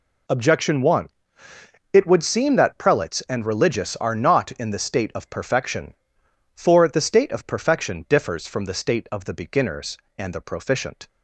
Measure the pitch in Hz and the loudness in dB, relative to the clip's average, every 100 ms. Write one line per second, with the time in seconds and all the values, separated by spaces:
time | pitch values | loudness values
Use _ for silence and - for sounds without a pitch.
0 | _ _ - 131 120 165 - 147 135 151 | _ _ -4 0 2 2 2 0 2 2
1 | 82 _ _ _ - - - _ _ 196 | -2 _ _ _ -20 -20 -20 _ _ 4
2 | 165 180 - 220 285 226 131 _ 196 135 | 6 2 2 -2 2 4 2 _ 2 2
3 | 82 - - 127 110 107 156 104 87 - | 0 -8 -6 -4 -2 0 0 0 -6 -4
4 | 113 110 139 165 - - 113 101 - 135 | -4 0 2 2 0 -8 -6 -6 -2 -2
5 | 110 95 - - - 123 - 98 73 _ | -2 -8 -10 -10 -2 -2 -2 -10 -10 _
6 | _ _ _ _ _ - - 170 165 160 | _ _ _ _ _ -4 4 6 6 0
7 | - 220 269 120 - 110 - 160 - 87 | 2 0 0 -8 -8 -4 0 0 -2 -10
8 | - 143 - 82 - 110 95 - - 120 | 2 0 2 -8 -6 -8 -6 -6 -2 -4
9 | - 104 - 90 87 139 117 73 - - | -4 -12 -10 -10 -4 -2 -2 -6 -12 -16
10 | _ - 95 80 - 82 - 131 - - | _ -10 -8 -8 -10 -10 -2 -4 -4 -14
11 | - _ | -20 _